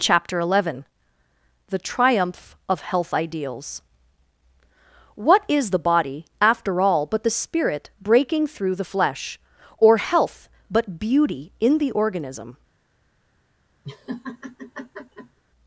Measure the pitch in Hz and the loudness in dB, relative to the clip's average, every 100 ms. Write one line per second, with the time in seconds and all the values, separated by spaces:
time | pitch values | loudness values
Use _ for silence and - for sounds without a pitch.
0 | - 175 - 175 170 190 175 127 - _ | 2 2 2 -4 0 0 0 -8 -14 _
1 | _ _ _ _ _ _ _ 190 - - | _ _ _ _ _ _ _ -8 -6 0
2 | 247 226 180 - - - - 180 - 180 | 2 2 -2 -6 -20 -20 -6 -6 -2 -4
3 | 170 151 165 160 139 123 - - _ _ | -2 -4 -4 -6 -8 -10 -14 -16 _ _
4 | _ _ _ _ _ _ _ _ _ _ | _ _ _ _ _ _ _ _ _ _
5 | _ - 226 403 - 294 220 175 170 170 | _ -4 4 4 4 0 2 0 2 0
6 | 139 143 - _ 214 233 - 180 196 165 | 0 -8 -14 _ 2 2 -2 0 2 2
7 | 151 220 226 - - 320 262 151 - _ | 0 -2 -2 -4 -4 -2 -2 -4 -10 _
8 | 196 233 277 311 302 - 190 180 185 190 | 2 2 4 -2 -2 -2 -4 -4 -4 0
9 | 160 135 - - _ _ - - 220 220 | 0 -2 -14 -16 _ _ -20 4 6 6
10 | - 339 - - - _ _ 196 226 165 | 2 0 0 -4 -20 _ _ -2 -2 -6
11 | 214 269 285 135 156 _ 240 302 277 208 | 0 2 2 -2 -10 _ 0 2 0 -2
12 | 214 180 135 123 117 123 _ _ _ _ | -2 -4 -8 -10 -16 -18 _ _ _ _
13 | _ _ _ _ _ _ _ _ 143 - | _ _ _ _ _ _ _ _ -20 -18
14 | - - 254 240 254 - 262 - 247 - | -12 -12 -12 -16 -20 -18 -18 -18 -18 -20
15 | 247 - - _ _ _ | -20 -20 -20 _ _ _